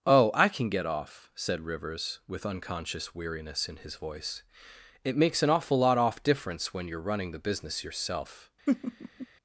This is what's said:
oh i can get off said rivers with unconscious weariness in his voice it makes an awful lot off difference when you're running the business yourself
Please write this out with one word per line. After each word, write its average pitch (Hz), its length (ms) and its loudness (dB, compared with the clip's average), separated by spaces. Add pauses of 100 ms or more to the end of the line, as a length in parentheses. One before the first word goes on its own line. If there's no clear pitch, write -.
oh 135 280 8
i 180 160 4
can 120 200 -2
get 92 160 0
off 76 500 -4
said 87 260 -2
rivers 80 640 -6
with 92 180 -6
unconscious 87 680 -6
weariness 80 520 -6
in - 100 -12
his - 180 -12
voice - 480 -10 (600)
it 170 140 0
makes 160 240 4
an 147 80 4
awful 151 300 4
lot 127 180 6
off 120 240 2
difference 113 520 0
when 87 140 -4
you're 82 120 -6
running 95 320 -2
the 80 80 -10
business 90 440 -4
yourself - 680 -8 (920)